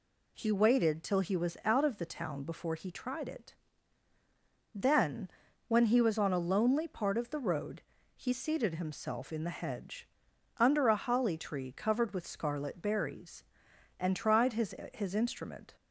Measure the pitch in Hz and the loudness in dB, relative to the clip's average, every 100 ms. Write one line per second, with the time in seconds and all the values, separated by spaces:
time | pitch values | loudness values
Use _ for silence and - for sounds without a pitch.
0 | _ _ _ - 214 196 214 269 165 156 | _ _ _ -6 -2 4 6 6 4 2
1 | - 196 185 185 170 - - 240 294 208 | 0 0 2 0 0 0 2 2 2 -2
2 | 175 - 117 - 143 165 165 160 185 - | -8 -6 -6 -4 -6 -6 -4 -4 -6 -8
3 | 254 302 277 - - _ _ _ _ _ | -8 -6 -8 -10 -18 _ _ _ _ _
4 | _ _ _ _ _ _ _ 202 254 294 | _ _ _ _ _ _ _ -2 2 4
5 | 156 - 185 - _ _ _ 226 233 240 | 2 -2 -8 -12 _ _ _ 2 4 4
6 | 226 220 202 180 170 196 240 277 330 - | 4 2 2 2 2 2 4 2 -2 -2
7 | 202 202 240 302 240 151 147 147 _ _ | 0 0 -2 -2 0 0 -2 -12 _ _
8 | _ _ 247 247 - 311 214 151 156 - | _ _ -4 -2 -2 0 0 -2 -6 -6
9 | - 117 - 156 165 160 160 123 131 - | -6 -6 -6 -6 -4 -4 -6 -6 -10 -16
10 | - _ _ _ _ - 247 294 254 208 | -16 _ _ _ _ 2 4 4 4 2
11 | - 247 240 160 - 143 127 - 220 214 | 2 2 2 -2 -4 -6 -6 -4 0 0
12 | 226 185 - - 151 143 143 - 208 214 | 0 -2 -8 -4 -4 -2 -4 -4 -2 -2
13 | 160 - 175 - _ _ _ - _ - | -4 -8 -16 -20 _ _ _ -20 _ -4
14 | 185 185 220 220 240 220 214 - - - | -2 0 4 4 4 0 -4 -6 -12 -6
15 | 196 202 240 - - 69 - - _ | -2 0 -2 -4 -10 -10 -14 -20 _